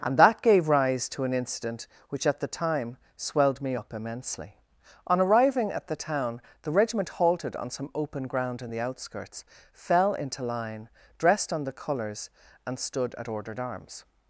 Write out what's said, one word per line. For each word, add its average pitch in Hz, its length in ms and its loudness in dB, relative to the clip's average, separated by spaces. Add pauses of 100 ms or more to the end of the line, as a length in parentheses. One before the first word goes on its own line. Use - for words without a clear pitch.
And 131 140 0
that 196 240 8
gave 185 280 6
rise 131 400 4
to - 140 -4
an 127 100 0
incident 120 540 -4 (220)
which, - 160 -6
at 143 140 2
the 143 80 -2
time, 139 500 -2 (180)
swelled 139 460 2
me 135 140 -2
up 117 200 -6
immensely. 113 680 -10 (500)
On 180 120 4
arriving 226 520 4
at - 160 -8
the 156 80 -4
town, 127 440 -4 (220)
the 160 80 -6
regiment 202 380 2
halted 170 480 0
on - 140 -6
some - 240 -10
open 143 340 -4
ground 127 340 -4
in 117 100 -10
the 113 100 -6
outskirts, 117 640 -8 (280)
fell 190 400 2
into 139 300 -6
line, 113 480 -6 (280)
dressed 180 340 2
on 156 120 -4
the 131 80 -4
colors, 110 560 -6 (380)
and 127 120 -6
stood 123 380 -4
at 117 120 -10
ordered 110 320 -6
arms. 117 440 -10 (260)